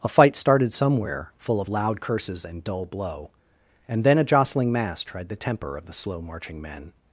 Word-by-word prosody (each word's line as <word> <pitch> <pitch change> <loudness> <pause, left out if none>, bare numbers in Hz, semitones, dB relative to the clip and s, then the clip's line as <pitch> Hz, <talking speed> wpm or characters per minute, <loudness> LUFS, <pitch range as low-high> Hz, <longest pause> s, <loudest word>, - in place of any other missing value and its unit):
A - - 0
fight 145 -3 +6
started 135 -4 +4
somewhere, 140 -5 +1
full 110 -4 -3
of 100 - -9
loud 105 +1 -3
curses 100 -7 -1
and 85 -1 -13
dull 95 -2 -6
blow; 95 -1 -10 0.6
and 110 +1 -3
then 140 +2 +7
a - - +4
jostling 135 -3 +3
mass 120 -2 -2
tried 90 -2 -13
the 110 - -8
temper 105 - -7
of 80 +4 -15
the 85 - -17
slow 90 -3 0
marching 80 -1 -13
men. 75 +1 -15
105 Hz, 200 wpm, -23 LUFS, 85-120 Hz, 0.6 s, then